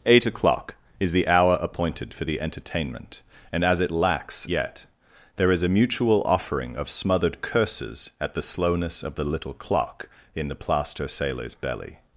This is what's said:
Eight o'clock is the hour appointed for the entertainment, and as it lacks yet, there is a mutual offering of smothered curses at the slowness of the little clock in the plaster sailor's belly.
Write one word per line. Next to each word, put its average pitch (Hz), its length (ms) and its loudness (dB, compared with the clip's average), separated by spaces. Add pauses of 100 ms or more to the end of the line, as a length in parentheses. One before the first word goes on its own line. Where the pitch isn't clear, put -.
Eight 120 200 8
o'clock 90 500 0 (240)
is 92 120 2
the 90 160 4
hour 90 340 6
appointed 85 520 -4
for - 120 -6
the 76 160 -2
entertainment, 76 800 -8 (300)
and 85 120 0
as 90 160 2
it 87 120 0
lacks 85 580 -2
yet, 76 360 -4 (520)
there 92 140 4
is 87 120 2
a 90 60 2
mutual 113 560 4
offering 67 500 -2
of 73 140 -6
smothered 87 520 0
curses - 720 -2 (100)
at 80 140 -6
the 82 80 -4
slowness 87 600 -2
of 73 120 -8
the 73 100 -4
little 73 280 -4
clock - 560 -4 (260)
in 73 140 -4
the 69 60 -6
plaster 73 520 -4
sailor's 64 480 -6
belly. 50 440 -8 (180)